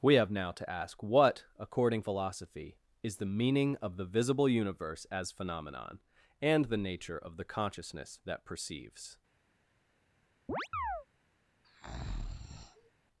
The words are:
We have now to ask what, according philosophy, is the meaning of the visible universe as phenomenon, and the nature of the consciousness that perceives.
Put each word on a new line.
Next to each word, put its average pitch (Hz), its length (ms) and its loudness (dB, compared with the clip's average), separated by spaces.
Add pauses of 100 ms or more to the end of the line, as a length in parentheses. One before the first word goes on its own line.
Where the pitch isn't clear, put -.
We 143 140 10
have 107 160 6
now 95 220 -2
to - 160 -8
ask 90 340 -6
what, 123 400 6 (140)
according 113 460 2
philosophy, 95 760 -4 (240)
is 107 160 -4
the 107 80 -4
meaning 131 560 2
of 90 160 -6
the 95 80 -6
visible 123 420 2
universe 95 640 0
as 92 220 -4
phenomenon, 76 720 -8 (380)
and 156 260 4
the 113 120 0
nature 90 400 -4
of 85 200 -12
the 90 80 -8
consciousness - 800 -6
that - 220 -8
perceives. - 720 -12 (4000)